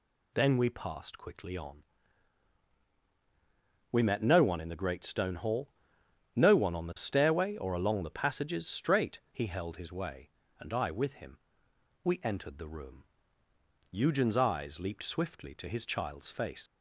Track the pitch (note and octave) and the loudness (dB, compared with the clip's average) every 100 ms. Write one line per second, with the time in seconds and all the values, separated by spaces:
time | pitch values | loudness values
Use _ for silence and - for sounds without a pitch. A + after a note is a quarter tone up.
0 | _ _ _ - C#3 B2+ B2 - F2+ D2+ | _ _ _ 2 4 4 2 0 -6 -6
1 | - - - - F#2 F2+ D2 C#2+ _ _ | -10 -12 -14 -10 -8 -6 -8 -12 _ _
2 | _ _ _ _ _ _ _ _ _ _ | _ _ _ _ _ _ _ _ _ _
3 | _ _ _ _ _ _ _ _ _ A#2 | _ _ _ _ _ _ _ _ _ 4
4 | A2+ G2+ A2 F3 A#2+ E2+ E2 E2 F#2+ F2+ | 4 4 6 6 6 2 -4 -2 -2 -2
5 | - - F#2 F2 A2 A2+ C#3+ _ _ _ | -4 -2 -2 -2 -2 -2 -4 _ _ _
6 | _ _ _ - E3+ G3 F#2+ E2+ E2+ - | _ _ _ 4 6 6 4 0 -6 -6
7 | - C#3 D3+ D#3+ G3 G#3 F#2 F2 G2 G#2+ | 0 4 4 4 0 -2 -2 0 2 0
8 | D#2+ - C#3+ - D3 E3+ E3 - - G3+ | -2 -2 -2 -2 -4 -4 -6 -6 2 2
9 | E3 - _ - A2 F2+ E2+ E2 E2 F2+ | 2 -8 _ -6 -4 -4 -6 -8 -10 -6
10 | F2+ C2+ C#2 _ _ _ D#2 A#2+ G#2 E2 | -6 -8 -20 _ _ _ -6 -2 -2 -2
11 | C#3 - C2+ - _ _ _ _ _ _ | -4 -4 -18 -18 _ _ _ _ _ _
12 | F3 F3 A#2+ G2+ - C#2+ D#2 D#2 C2 C2 | -2 0 -2 -2 -6 -10 -10 -10 -12 -16
13 | _ _ _ _ _ _ _ _ _ F#2 | _ _ _ _ _ _ _ _ _ 0
14 | C#3+ C#3 A#2+ A2 B2+ E2 C#2+ D2 F#2 G#2 | 2 4 4 4 2 2 -6 -6 -6 -4
15 | - - E3 - C#2 C#2+ F2 A2+ - - | -4 -2 -4 -6 -16 -12 -6 -6 -4 -4
16 | D#2 C#2+ - - G#2+ - - _ | -4 -8 -12 -6 -6 -6 -14 _